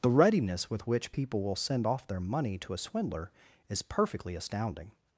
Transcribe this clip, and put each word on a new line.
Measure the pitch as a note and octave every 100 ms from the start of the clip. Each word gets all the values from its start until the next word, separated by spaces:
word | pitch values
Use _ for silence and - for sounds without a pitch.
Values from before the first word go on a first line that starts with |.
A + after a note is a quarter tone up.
The | B2
readiness | B2+ F#3+ G#3+ G2+ F2 -
with | G#2+ -
which | A#2 -
people | - C3 G#2+
will | G2 F#2+
send | - C3
off | G#2+ B2+ -
their | F#2+
money | F#2 C#3 B2+ F#2+
to | -
a | F#2
swindler | - A3 F#3+ D#2+ E2 _ - _ _
is | G2+
perfectly | - - G#3 F#2+ F2+ E2+
astounding. | - G#2 A2+ D#2+ F2+ - _